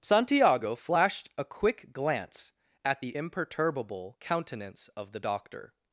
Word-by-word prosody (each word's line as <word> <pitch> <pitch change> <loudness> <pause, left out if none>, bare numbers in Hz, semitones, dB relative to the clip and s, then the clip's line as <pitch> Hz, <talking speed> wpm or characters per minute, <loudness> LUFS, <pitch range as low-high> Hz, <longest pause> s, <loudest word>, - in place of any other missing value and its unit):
Santiago 245 +7 +6
flashed - - +3
a - - -3
quick 215 +3 -1
glance 140 -1 -2 0.3
at 135 0 0
the 125 +3 -6
imperturbable 155 - -3
countenance 125 - -4
of 100 -1 -12
the 110 - -8
doctor. 100 -1 -6
140 Hz, 120 wpm, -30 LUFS, 110-170 Hz, 0.3 s, Santiago